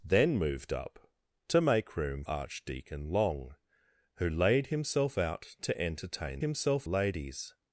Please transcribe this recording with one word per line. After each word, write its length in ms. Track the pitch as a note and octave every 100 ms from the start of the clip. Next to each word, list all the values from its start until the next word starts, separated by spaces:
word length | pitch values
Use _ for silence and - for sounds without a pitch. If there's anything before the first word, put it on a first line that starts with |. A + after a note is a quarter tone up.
Then 340 | - G2 D#3 B2+
moved 360 | D#2 C2+ -
up 360 | C2 - - _ _ _ _ -
to 120 | E3
make 340 | D#3+ A2+ -
room 280 | - C#2+ C#2 C#2+
Archdeacon 840 | D2 C2 - - C2 - D2 D2+
Long, 440 | F#2+ G#2 D2 C2 C#2 _ _ _ _ _
who 140 | - F2
laid 380 | D#2+ F#2 C3 C3+
himself 500 | D3+ D3+ C#3+ C#3 -
out 380 | E2+ - - -
to 160 | - -
entertain 640 | E2+ D#2+ F#2 - D2+ C#2
himself 500 | D3+ D3 C#3+ C#3 D#2+
ladies. 680 | F#2+ G2+ F2 C#2 - - _ _